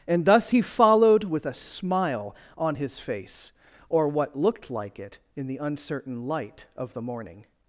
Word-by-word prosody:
And 170 0 +1
thus 220 +2 +6
he 245 +1 +5
followed 220 -1 +6
with 160 -5 -4
a 140 -3 -5
smile 185 - -3 0.2
on 160 -2 -2
his 140 -3 -7
face, - - -8 0.4
or 155 -3 +2
what 145 -2 -2
looked 220 +6 -1
like 105 -4 -8
it 100 0 -15 0.2
in 140 -2 -8
the 130 0 -7
uncertain 145 -4 -7
light 150 -8 -7
of 130 -1 -9
the 125 - -9
morning. 115 -5 -11
145 Hz, 170 wpm, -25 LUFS, 125-185 Hz, 0.4 s, thus